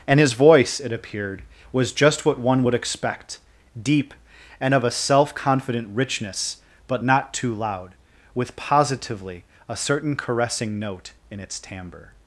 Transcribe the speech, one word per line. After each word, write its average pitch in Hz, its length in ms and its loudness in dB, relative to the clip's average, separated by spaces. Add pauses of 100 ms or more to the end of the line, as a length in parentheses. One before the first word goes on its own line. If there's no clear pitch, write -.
And 139 120 6
his 143 140 4
voice, 135 460 6
it 127 120 -6
appeared, 104 520 -8 (280)
was 127 200 0
just 151 340 2
what 135 140 2
one 127 240 2
would 123 120 2
expect; - 640 -6 (420)
deep, 139 340 0 (460)
and 131 140 2
of 127 100 4
a 120 80 0
self 143 420 2
confident 127 600 -2
richness, 110 640 -6 (300)
but 120 160 -4
not 131 320 2
too 120 200 -4
loud, 101 360 -6 (440)
with 123 220 -4
positively 113 880 -2 (240)
a 117 80 -8
certain 147 400 -2
caressing 117 640 -4
note 101 340 -10 (180)
in 101 100 -12
its - 200 -12
timbre. 87 500 -16 (160)